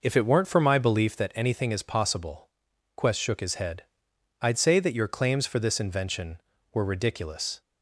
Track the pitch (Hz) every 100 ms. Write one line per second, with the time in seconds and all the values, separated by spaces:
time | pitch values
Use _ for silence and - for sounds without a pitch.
0 | 123 131 110 156 190 175 147 139 123 110
1 | 110 - 101 - 123 120 123 101 - 113
2 | 104 92 85 71 _ _ _ _ _ -
3 | 123 104 - 104 90 - 92 82 _ _
4 | _ _ _ _ 120 120 - 180 180 117
5 | 107 - 127 139 - 123 110 - 101 95
6 | 95 - 85 82 _ _ _ 110 98 95
7 | 113 - 80 78 - - _ _